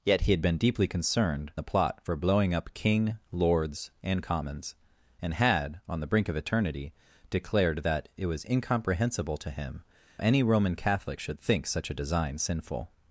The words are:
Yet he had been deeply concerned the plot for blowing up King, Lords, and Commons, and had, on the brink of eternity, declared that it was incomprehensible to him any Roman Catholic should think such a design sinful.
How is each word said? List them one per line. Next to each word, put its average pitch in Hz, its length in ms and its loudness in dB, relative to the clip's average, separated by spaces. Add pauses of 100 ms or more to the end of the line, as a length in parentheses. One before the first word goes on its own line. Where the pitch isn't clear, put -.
Yet 98 180 4
he - 100 4
had 87 100 4
been 85 160 2
deeply 104 300 2
concerned 80 680 -2
the 78 60 -8
plot - 400 0
for 87 120 -2
blowing 92 380 2
up 82 200 -2
King, 110 440 0 (140)
Lords, 85 600 2 (100)
and 95 220 -2
Commons, 73 520 -6 (460)
and 82 120 -4
had, 82 560 0
on 82 100 -4
the 78 80 -4
brink 104 220 2
of 80 80 -2
eternity, 76 560 -2 (360)
declared 87 540 0
that 78 340 0
it 95 100 -4
was 80 180 -4
incomprehensible 113 920 0
to - 140 -8
him 69 320 -8 (340)
any 131 260 4
Roman 107 340 4
Catholic 95 440 -2
should - 200 -8
think 90 260 0
such - 240 -4
a 71 60 -6
design 73 420 0
sinful. 78 540 -6 (200)